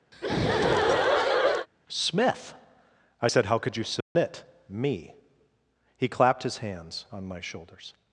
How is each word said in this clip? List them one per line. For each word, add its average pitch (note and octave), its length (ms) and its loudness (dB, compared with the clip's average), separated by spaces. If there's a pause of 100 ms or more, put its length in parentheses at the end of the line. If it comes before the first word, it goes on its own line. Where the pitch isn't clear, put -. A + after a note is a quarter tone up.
(1900)
"Smith!" - 680 -2 (680)
I A#2+ 60 4
said A#2+ 200 4
"how A2+ 120 2
could - 180 -4
you A2 80 -4
submit - 600 -4 (240)
me..." G#2 460 -4 (840)
He C3 120 0
clapped - 360 4
his B2 140 -4
hands F2 540 -10
on F#2+ 140 -10
my F2+ 140 -8
shoulders. - 540 -14 (200)